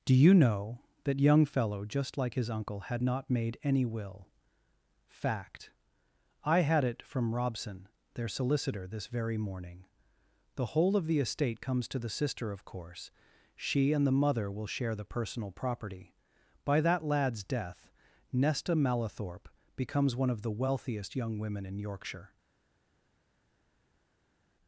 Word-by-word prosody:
Do 130 - +6
you 155 +9 +11
know, 115 - +5 0.2
that 140 -1 0
young 150 +2 +8
fellow, 110 -8 -1
just 140 +7 -3
like 130 -3 -1
his 125 -4 -1
uncle, 110 -2 -5
had 120 +5 -4
not 125 +1 -1
made 115 -2 0
any 135 -2 +3
will! 100 -5 -7 0.8
Fact! - - -5 0.7
I 165 +4 +5
had 155 -3 +4
it 120 -2 -3
from 120 -4 -2
Robson, 110 -5 -4 0.2
their 120 -2 -4
solicitor, 125 -5 -1
this 105 +1 -7
very 115 -2 -3
morning. 95 -3 -7 0.7
The 125 - -2
whole 175 - +3
of 195 -5 +2
the 160 -1 +2
estate 130 -2 -1
comes 125 -3 -2
to 130 - -3
the 115 -1 -5
sister, 120 -2 -2
of 100 0 -10
course 85 -1 -12 0.5
she 140 +1 +3
and 145 -2 +3
the - - +2
mother 135 -6 +2
will 105 +2 -6
share 115 +1 -2
the 105 - -8
personal 110 -1 -5
property. 105 -4 -6 0.5
By 145 +2 +4
that 170 +1 +3
lad's 140 -8 0
death, - - -6 0.4
Nesta 145 +6 +2
Mallathorpe 115 - -1 0.3
becomes 140 0 +1
one 130 0 +1
of 115 -4 -3
the 115 - -2
wealthiest 120 -3 -3
young 115 -4 -3
women 105 -2 -5
in 95 +1 -8
Yorkshire!" 100 -1 -8
120 Hz, 150 wpm, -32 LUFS, 105-140 Hz, 0.8 s, you